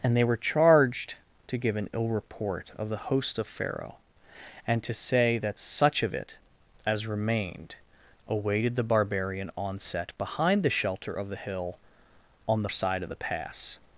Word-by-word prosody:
And 125 -2 +3
they 120 - +5
were 120 0 +2
charged 150 0 +5 0.3
to 125 - -3
give 115 -3 -1
an 105 -3 -4
ill 115 0 -1
report 105 -4 -5
of 110 0 -5
the 110 - -3
host 135 +2 -1
of 110 - -3
Pharaoh, - - -7 0.7
and 115 0 +1
to 120 - -2
say 120 0 +5
that 105 -1 -4
such 150 +1 +5
of - - -1
it - - -7 0.5
as 110 0 0
remained 105 -3 -3 0.5
awaited 105 +3 -1
the 125 - 0
barbarian 100 -4 0
onset 100 +1 -2
behind 185 +6 +1
the - - +4
shelter 95 - -2
of 100 0 -7
the 100 - -6
hill 90 -3 -7 0.7
on 110 -1 +2
the 100 - -3
side 95 -1 0
of 90 - -8
the - - -8
pass. - - -4
110 Hz, 165 wpm, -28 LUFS, 100-120 Hz, 0.7 s, they